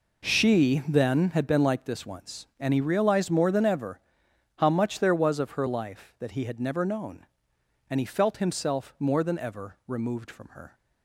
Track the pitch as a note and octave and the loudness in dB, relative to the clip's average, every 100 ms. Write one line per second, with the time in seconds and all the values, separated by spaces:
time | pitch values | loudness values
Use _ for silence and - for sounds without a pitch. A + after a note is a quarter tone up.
0 | _ _ - - A3 G3+ C3 C#3+ D3 D3 | _ _ -2 2 6 6 4 2 2 4
1 | B2+ C3+ F3+ E3 D3 D3 C#3 C3 - A#2 | 4 4 2 0 0 2 2 0 -4 -10
2 | G#2+ F#2 - - - _ C3+ C#3 C#3+ F3+ | -10 -12 -14 -18 -18 _ 0 0 0 0
3 | G#3+ G3 F#3 E3 F3 G3+ G#3+ E3+ G#2+ - | 2 2 2 2 2 2 0 0 -6 -12
4 | _ _ _ _ _ _ D#3 E3 G#3 - | _ _ _ _ _ _ 2 4 0 0
5 | G3 E3+ D#3 D3 C3+ - C3 A#2+ G#2+ F#2+ | 0 2 2 0 -4 -4 -2 -4 -6 -14
6 | - _ A#2 G2 B2+ A#2 B2 D3+ F3+ G#3+ | -20 _ -8 -6 -6 -4 -4 -2 -2 -4
7 | C3 F2 _ _ _ _ _ _ _ C3+ | -8 -14 _ _ _ _ _ _ _ -4
8 | A#2+ - G#3 - F#3 - D3+ C#3 - _ | -2 0 0 2 -2 -2 -2 -4 -6 _
9 | C#3 C#3+ E3 F3 A#2+ G#2 G2 - - B2 | 0 0 0 -4 -6 -10 -14 -16 -8 -6
10 | A#2 A#2+ A2+ - - - E2+ _ _ _ | -4 -6 -10 -18 -20 -18 -20 _ _ _